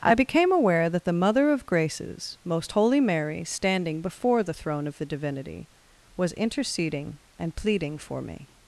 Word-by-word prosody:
I 230 - +7
became 320 +8 +4
aware 175 - +4
that 175 0 -3
the 180 - +1
Mother 215 +12 +4
of 280 -4 0
graces, 160 -4 -2
most 165 -2 -3
holy 230 +7 +4
Mary, 160 - 0
standing 175 -2 -1
before 230 +6 +1
the 165 -5 -5
throne 150 -1 -5
of 145 - -9
the 155 - -6
Divinity, 145 -2 -7 0.5
was 180 -3 -1
interceding 170 - -3 0.2
and 165 -2 -6
pleading 195 -9 -2
for 65 - -9
me. - - -13
170 Hz, 165 wpm, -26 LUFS, 155-220 Hz, 0.5 s, I